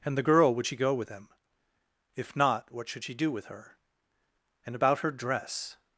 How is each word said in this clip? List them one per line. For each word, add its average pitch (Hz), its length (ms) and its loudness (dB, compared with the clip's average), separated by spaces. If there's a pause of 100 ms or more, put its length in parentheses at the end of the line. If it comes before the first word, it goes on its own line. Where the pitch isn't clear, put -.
And 139 140 -2
the 135 60 -2
girl 156 340 6
would 123 120 -4
she 131 120 -6
go 131 160 0
with 120 160 -4
him? 101 200 -16 (840)
If - 200 -10
not, 131 360 0
what 117 180 -10
should - 160 -12
she 131 120 -12
do 156 160 -2
with 110 160 -6
her? - 320 -18 (880)
And 120 80 -10
about 135 260 4
her 156 120 -2
dress? 123 640 -6 (220)